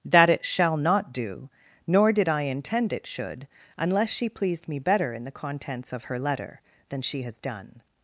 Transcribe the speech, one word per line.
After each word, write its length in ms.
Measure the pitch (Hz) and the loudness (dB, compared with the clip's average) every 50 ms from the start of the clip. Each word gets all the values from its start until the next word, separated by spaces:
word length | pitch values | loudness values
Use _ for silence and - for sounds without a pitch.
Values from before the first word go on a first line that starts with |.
| _ | _
That 260 | - 180 170 170 170 | 6 8 8 8 8
it 120 | 160 - - | 6 2 0
shall 340 | - - - 175 165 160 | -4 0 2 2 2 2
not 360 | 151 147 165 190 208 - 139 123 | 2 2 2 2 2 0 -4 -6
do, 360 | 131 117 101 95 - 127 139 _ _ _ _ _ _ _ | -6 -4 -4 -6 -10 -12 -18 _ _ _ _ _ _ _
nor 260 | - 170 196 214 220 | 2 4 6 6 6
did 160 | 214 208 190 | 4 4 2
I 140 | 165 156 147 | 2 0 0
intend 500 | 147 139 131 139 139 - 220 240 240 185 | -2 -2 -4 -4 -4 -2 -2 0 0 0
it 140 | 131 - - | -2 -6 -6
should, 420 | - - - 113 87 80 123 139 _ _ - - _ _ | -10 -8 -8 -6 -8 -8 -10 -14 _ _ -20 -20 _ _
unless 320 | - 160 175 185 196 226 214 | -4 0 0 2 2 0 0
she 200 | - - 240 226 | -2 -4 -4 -4
pleased 380 | _ - 202 185 175 160 - | _ -2 -2 -2 -2 -2 -6
me 120 | - 151 139 | -6 -6 -2
better 340 | 139 180 196 208 165 123 117 | 2 2 2 2 2 -2 -4
in 120 | 117 117 | -6 -8
the 120 | 135 - | -10 -10
contents 560 | - - 143 143 139 - - 131 120 127 - 131 | -8 -8 -8 -8 -6 -6 -6 -8 -8 -6 -8 -8
of 120 | 120 - | -8 -6
her 140 | - 127 | -6 -6
letter 440 | 123 131 147 139 120 98 - - - _ _ _ _ _ | -2 -2 -2 -2 -2 -6 -12 -12 -20 _ _ _ _ _
than 140 | _ 147 135 | _ -8 -6
she 220 | 131 - - 139 123 | -6 -6 -6 -6 -8
has 140 | 120 107 | -8 -10
done. 440 | _ - 135 113 101 104 - - 117 _ _ _ _ | _ -8 -8 -8 -8 -12 -16 -20 -20 _ _ _ _